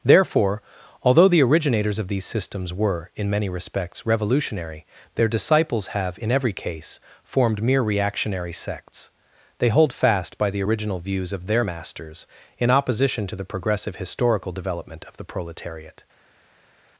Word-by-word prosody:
Therefore, 105 - +5 0.4
although 160 +9 +8
the 175 -6 +6
originators 120 -8 +2
of 105 - -3
these 95 -1 -1
systems 95 -4 -2
were, 90 -4 -2
in 100 -1 -3
many 105 -1 0
respects, 90 0 -5
revolutionary, 105 - -1 0.3
their 115 - +3
disciples 115 -1 +3
have, 95 -3 -4
in 115 0 -2
every 130 -4 +1
case, 80 -3 -6 0.2
formed 115 -6 +1
mere 130 +4 +3
reactionary 100 -4 -1
sects. 85 - -4 0.5
They 120 - +3
hold 150 +6 +5
fast 95 -8 +1
by 105 -1 +1
the 100 0 -2
original 105 -2 -1
views 95 +1 -3
of 90 -1 -7
their 115 +3 +3
masters, 85 -5 -5 0.3
in 120 0 +2
opposition 130 -4 +2
to - - -7
the 95 - -7
progressive 105 +2 -2
historical 105 +1 0
development 85 -3 -7
of - - -20
the - - -11
proletariat. 80 -2 -9
105 Hz, 150 wpm, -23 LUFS, 90-115 Hz, 0.5 s, although